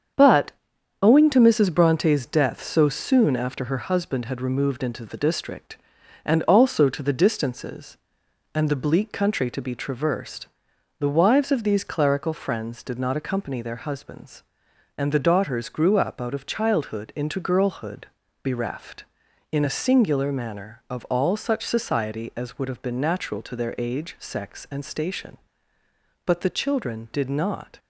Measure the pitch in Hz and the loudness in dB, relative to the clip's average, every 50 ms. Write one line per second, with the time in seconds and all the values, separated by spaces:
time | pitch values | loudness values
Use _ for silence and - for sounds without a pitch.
0 | _ _ _ - 277 269 180 147 - - _ _ _ _ _ _ _ _ _ _ | _ _ _ 6 8 8 8 6 4 0 _ _ _ _ _ _ _ _ _ _
1 | - 208 254 294 311 302 - 262 233 226 226 - 214 185 147 170 170 165 165 156 | 6 8 8 8 8 6 6 8 8 8 8 6 2 2 4 4 4 4 4 4
2 | - 160 151 143 120 - - 156 143 127 - - - - - 160 151 147 - - | 2 2 2 2 0 0 2 2 2 2 0 -6 -14 -2 2 4 4 4 2 -4
3 | - - 262 262 226 156 131 120 123 127 - - 127 113 135 120 - - 185 180 | -2 2 4 4 6 4 2 0 -2 -4 -4 -6 -4 -4 -4 -6 -2 -2 -2 -2
4 | 170 _ 139 127 117 110 127 120 127 127 131 135 143 143 127 - 135 123 117 - | -2 _ -4 -4 -4 -4 -6 -4 -2 -2 0 0 0 0 -2 -2 -4 -6 -4 -6
5 | 117 107 - 107 - 156 165 - - - 92 80 _ _ - _ _ _ _ _ | -10 -12 -6 -2 0 0 0 -2 -8 -10 -12 -12 _ _ -20 _ _ _ _ _
6 | _ - - - _ - 156 165 - - 185 220 262 247 - - 147 131 - - | _ -20 -20 -10 _ 0 0 2 4 6 6 6 6 4 4 2 2 2 2 -2
7 | 131 139 135 123 170 220 - - - 127 120 - - - - - 147 - - _ | -2 -2 0 2 2 2 2 0 -4 -4 -4 -6 -12 -12 -12 -12 -16 -18 -20 _
8 | _ _ _ _ _ _ _ _ _ _ _ 156 156 147 147 135 123 147 151 190 | _ _ _ _ _ _ _ _ _ _ _ -2 0 0 0 0 0 2 2 2
9 | 214 - - - 202 202 - - 131 123 - - 123 127 123 - - - 131 120 | 0 -2 -4 -2 0 0 0 0 -4 -4 -4 -6 -6 -6 -8 -6 -6 -8 -6 -2
10 | 147 156 123 - - - - - - _ _ _ _ _ _ _ _ _ _ _ | -2 -2 -2 -2 -6 -12 -14 -16 -16 _ _ _ _ _ _ _ _ _ _ _
11 | 147 143 143 160 175 208 254 285 269 - 277 240 208 208 202 196 - - - - | -2 0 4 4 6 6 6 4 4 2 -2 0 2 0 0 0 -2 -4 -2 0
12 | 147 143 139 139 - 165 151 - - - 123 113 113 113 120 - - - 123 120 | 2 2 2 0 -2 -6 -6 -4 -6 -4 -4 -4 -4 -8 -10 -10 -8 -8 -6 -4
13 | 127 127 135 151 - - 196 196 - 143 135 123 110 117 117 117 - 151 143 - | -2 -2 -2 -4 -4 -4 -4 -4 -4 -4 -6 -6 -6 -6 -8 -8 -6 -8 -8 -8
14 | - - - - - - - - _ _ _ _ _ _ _ _ _ _ _ - | -10 -16 -16 -16 -18 -20 -20 -20 _ _ _ _ _ _ _ _ _ _ _ -4
15 | 139 143 139 147 127 170 170 190 196 147 131 117 120 - - - 156 185 214 196 | -4 0 0 2 2 4 2 2 2 0 -4 -6 -6 -6 -2 0 2 2 4 2
16 | 117 107 - - 123 120 127 135 - - - - 220 226 220 170 135 - - 104 | 0 -2 -4 -8 -6 -6 -6 -8 -8 -10 -6 -2 0 0 0 0 -2 -4 -8 -10
17 | 110 - - 156 147 151 - 190 170 - 180 185 196 196 - - - 104 - - | -10 -10 -6 -6 -6 -4 -4 -6 -2 0 2 2 2 0 -2 -6 -12 -12 -12 -12
18 | - _ _ _ _ _ _ _ _ 135 127 120 117 - - - - - - - | -16 _ _ _ _ _ _ _ _ -4 -2 -2 -4 -6 -6 -10 -14 -20 -20 -20
19 | - _ _ _ _ _ _ _ _ _ - 147 147 135 - - - 247 262 262 | -20 _ _ _ _ _ _ _ _ _ -2 0 0 0 -2 -4 0 4 4 4
20 | 220 156 147 135 135 143 139 131 120 113 104 101 98 107 117 _ _ _ 127 123 | 4 4 2 0 0 -2 -2 -4 -4 -6 -8 -10 -12 -14 -18 _ _ _ -10 -10
21 | - - 127 123 135 165 202 208 - - 220 - - - - 233 - - 156 117 | -4 -2 0 0 2 0 0 -2 -2 -4 -4 -4 -2 -2 -2 -4 -2 -2 -2 -2
22 | 107 107 107 113 113 117 _ - 123 120 - - 135 120 123 - - 127 120 123 | -2 -4 -6 -8 -8 -8 _ -8 -8 -8 -6 -6 -6 -6 -6 -6 -6 -6 -4 -2
23 | 139 156 175 185 - - - 101 - - 123 113 120 117 - - 120 120 123 143 | 0 -2 -2 -2 -4 -8 -8 -8 -8 -8 -6 -6 -6 -6 -4 -4 -4 -4 -4 -6
24 | 165 165 - _ - - - 104 101 - - - - - 139 139 143 - - 160 | -8 -10 -14 _ -16 -10 -8 -8 -8 -8 -14 -20 -14 -10 -10 -10 -10 -8 -6 -6
25 | 156 180 190 - - - - _ _ _ _ _ _ _ _ _ _ _ _ _ | -6 -6 -6 -8 -12 -14 -18 _ _ _ _ _ _ _ _ _ _ _ _ _
26 | _ _ _ _ _ - 131 - - 180 _ - - 277 285 262 - 127 113 110 | _ _ _ _ _ -2 -2 0 0 -4 _ -2 -2 -2 -2 -2 -2 -4 -8 -8
27 | 113 113 - 147 135 123 139 147 165 208 160 98 - _ - - _ | -10 -6 -4 -4 -2 -2 -2 -2 -2 -2 -4 -6 -10 _ -20 -20 _